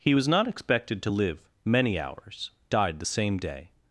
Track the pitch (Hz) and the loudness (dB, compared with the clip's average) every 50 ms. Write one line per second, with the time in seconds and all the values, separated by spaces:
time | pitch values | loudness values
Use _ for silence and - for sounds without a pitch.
0 | _ 147 143 139 131 143 165 190 220 254 - - - - 123 117 - - 110 98 | _ 4 4 4 4 4 2 2 2 0 -4 -8 0 0 0 0 2 -4 -6 -4
1 | - 110 101 101 104 90 80 - _ _ _ _ _ 110 117 127 127 117 98 82 | -2 -2 0 2 0 0 -2 -6 _ _ _ _ _ 2 2 2 2 2 -2 -2
2 | 71 67 - - _ 101 - - - - _ _ _ _ - 110 101 90 80 78 | -4 -6 -10 -12 _ -18 -14 -14 -14 -16 _ _ _ _ 0 2 2 0 -2 -6
3 | 87 - - 117 107 104 98 90 87 80 69 67 78 - _ _ _ _ | -8 -6 -2 -2 0 0 -2 -2 -4 -6 -8 -10 -16 -20 _ _ _ _